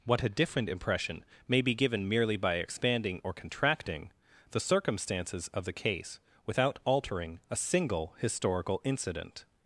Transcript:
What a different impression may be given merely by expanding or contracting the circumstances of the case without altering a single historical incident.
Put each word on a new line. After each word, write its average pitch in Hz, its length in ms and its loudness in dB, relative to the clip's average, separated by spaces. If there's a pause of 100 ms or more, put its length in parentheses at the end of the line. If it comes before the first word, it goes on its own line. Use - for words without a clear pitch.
What 120 200 4
a 120 60 2
different 131 380 0
impression 90 560 -2 (240)
may 127 140 4
be 123 140 2
given 113 340 2
merely 110 260 4
by 92 200 2
expanding 104 680 -2
or 92 120 -4
contracting - 760 -2 (400)
the 113 100 0
circumstances 98 960 0
of 95 100 -2
the 92 80 -4
case - 480 -4 (240)
without 131 400 0
altering 90 560 0 (100)
a 98 60 -2
single 107 600 0
historical 95 680 0
incident. 92 640 -4 (180)